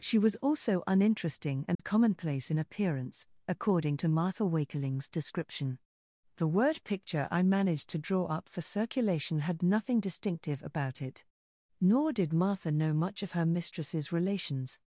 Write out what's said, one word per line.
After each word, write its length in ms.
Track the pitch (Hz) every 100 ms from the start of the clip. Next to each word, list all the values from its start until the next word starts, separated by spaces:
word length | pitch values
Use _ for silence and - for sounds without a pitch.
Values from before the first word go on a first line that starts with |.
She 140 | - 220
was 180 | 214 -
also 460 | 277 302 - 185 -
uninteresting 760 | 190 208 220 165 - 151 135 -
and 160 | 175
commonplace 680 | - 214 233 190 160 139 -
in 80 | 156
appearance, 720 | 151 - 196 139 127 - - - -
according 500 | 175 - 180 147 143
to 100 | 165
Martha 360 | 160 180 -
Wakeling's 640 | 202 165 147 147 139 135 -
description. 680 | 165 - - - - 135 127 _ _ _ _ _ -
The 100 | 160
word 360 | 180 269 320
picture 440 | - 196 - 156 -
I 140 | 175
managed 440 | 185 196 190 151 -
to 80 | 160
draw 260 | 156 185
up 240 | 175 160 -
for 120 | -
circulation 800 | - 208 226 269 220 165 - 156
had 200 | 151 170
nothing 380 | 175 214 - 240
distinctive 640 | 190 - 180 170 - 143
about 400 | - 151 135 -
it. 200 | 131 - _ _ _ _ _ _
Nor 340 | 185 247 311
did 200 | 226 160
Martha 380 | 160 190 196 165
know 220 | 151 156
much 280 | 151 175 208
of 120 | 196
her 120 | 175
mistress's 680 | 165 170 165 - 151 160 147
relations. 720 | 170 185 196 - 135 131 - _ _